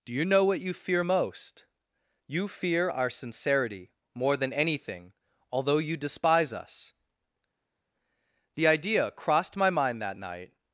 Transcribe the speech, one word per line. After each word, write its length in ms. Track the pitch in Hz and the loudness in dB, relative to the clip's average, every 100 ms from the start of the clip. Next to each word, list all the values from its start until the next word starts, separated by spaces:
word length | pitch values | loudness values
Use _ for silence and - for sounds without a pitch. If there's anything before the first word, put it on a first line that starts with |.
Do 100 | - | -6
you 120 | 123 | -2
know 180 | 175 196 | 4 4
what 180 | 196 185 | 4 2
you 120 | 185 | -4
fear 300 | 180 - 180 | -6 -2 0
most? 640 | 175 185 110 - - - _ _ _ _ _ _ - | 2 2 0 -4 -10 -14 _ _ _ _ _ _ -8
You 220 | 156 196 | -4 -4
fear 420 | - 180 170 180 | -4 0 0 0
our 200 | 135 127 | 0 -2
sincerity 840 | - 120 - 147 139 120 98 90 _ _ 120 | -2 -4 -2 2 2 0 -6 -14 _ _ -2
more 220 | 131 143 | 0 0
than 160 | 131 | -2
anything, 580 | 139 160 147 - 90 90 _ _ _ _ | 0 0 0 -6 -12 -14 _ _ _ _
although 260 | 127 131 151 | -2 2 0
you 200 | 156 160 | 0 -4
despise 560 | 143 - 160 165 156 | -2 0 4 4 2
us! 400 | 101 - - - _ _ _ _ _ _ _ _ _ _ _ _ _ _ _ _ | -6 -8 -10 -10 _ _ _ _ _ _ _ _ _ _ _ _ _ _ _ _
The 120 | - 156 | 2 4
idea 440 | 156 180 214 110 | 4 2 0 0
crossed 440 | - - 156 185 | -2 2 2 2
my 140 | 196 190 | 0 2
mind 320 | 170 131 117 | 2 0 -2
that 180 | 101 95 | -6 -8
night... 360 | 95 90 92 _ _ | -10 -12 -14 _ _